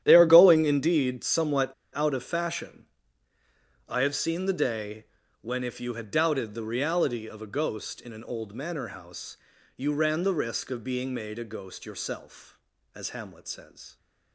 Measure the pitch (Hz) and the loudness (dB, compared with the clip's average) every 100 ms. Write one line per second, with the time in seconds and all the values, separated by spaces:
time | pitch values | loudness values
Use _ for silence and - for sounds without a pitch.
0 | - 170 165 165 190 160 156 143 147 165 | 8 8 12 10 10 8 4 2 2 2
1 | 127 127 - - 156 139 135 - _ 147 | 0 -2 -4 -2 0 0 0 -6 _ -2
2 | 151 135 - 170 170 - 104 - - _ | -2 -2 -4 -4 -4 -6 -10 -16 -20 _
3 | _ _ _ _ _ _ _ _ - 117 | _ _ _ _ _ _ _ _ -6 -2
4 | 139 143 165 170 190 165 131 110 104 101 | -2 -2 -4 -2 -2 0 0 -2 -6 -10
5 | - _ _ _ 107 127 127 - 123 113 | -16 _ _ _ -6 -4 -4 -6 -6 -6
6 | 104 156 160 139 110 107 110 120 147 175 | -4 0 0 0 -4 -6 -4 -2 -2 0
7 | 151 120 107 104 104 139 151 107 - - | 0 -2 -8 -10 -6 -4 -2 -4 -10 -12
8 | 123 110 113 117 107 107 160 165 113 92 | -12 -12 -8 -8 -6 -8 -8 -6 -8 -10
9 | 87 90 - - _ _ _ - 143 147 | -14 -14 -16 -18 _ _ _ -6 -4 0
10 | 156 156 190 165 117 110 - 123 113 127 | 0 0 0 -2 -4 -6 -6 -6 -4 -4
11 | 131 123 107 107 113 90 95 - 107 98 | -4 -6 -6 -8 -8 -8 -10 -12 -12 -8
12 | - 107 71 - - _ _ _ _ 104 | -8 -8 -10 -20 -20 _ _ _ _ -12
13 | 101 123 101 85 - - 80 - - - | -10 -10 -12 -14 -14 -14 -14 -20 -20 -20
14 | _ _ _ | _ _ _